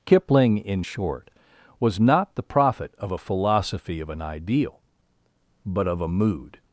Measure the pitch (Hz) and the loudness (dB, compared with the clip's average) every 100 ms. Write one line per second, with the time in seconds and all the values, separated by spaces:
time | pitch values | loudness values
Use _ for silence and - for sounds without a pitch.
0 | - 185 - 139 127 107 104 98 90 - | 4 2 4 4 4 2 -2 -4 -4 -6
1 | 92 64 - _ _ _ _ _ 117 98 | -6 -6 -14 _ _ _ _ _ -2 4
2 | 117 160 202 - - 139 139 - 80 _ | 4 4 0 -8 -2 2 2 0 -12 _
3 | 101 90 - 95 101 107 - 92 - 82 | -8 -8 -4 -2 2 0 0 -8 -8 -8
4 | 78 78 78 78 85 135 135 _ _ _ | -8 -8 -8 -10 -2 -2 -2 _ _ _
5 | _ _ _ _ _ _ 101 92 92 87 | _ _ _ _ _ _ -4 -2 -2 -2
6 | 82 90 107 80 64 - _ | -2 0 0 -2 -10 -20 _